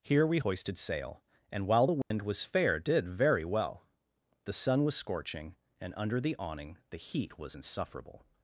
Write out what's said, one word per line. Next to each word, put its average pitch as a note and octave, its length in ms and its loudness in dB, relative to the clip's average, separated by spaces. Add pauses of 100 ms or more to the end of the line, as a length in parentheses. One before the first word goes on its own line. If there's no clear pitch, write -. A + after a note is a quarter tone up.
Here C#3+ 240 6
we D#3+ 140 2
hoisted G2+ 400 0
sail, - 460 -4 (280)
and G2 160 -2
while A2+ 200 6
the E3 80 2
wind B2 300 -2
was G2+ 220 -2
fair A#2+ 340 2
did A#2+ 300 0
very F#2+ 360 2
well. F#2 380 -2 (640)
The G2+ 80 -4
sun C3+ 320 2
was D3 100 0
scorching, E2 600 -6 (260)
and F#2 160 -8
under G#2+ 240 0
the D#3 180 -2
awning D#2 380 -8 (140)
the E2+ 80 -10
heat - 400 -6
was D2+ 180 -8
insufferable. - 720 -6 (180)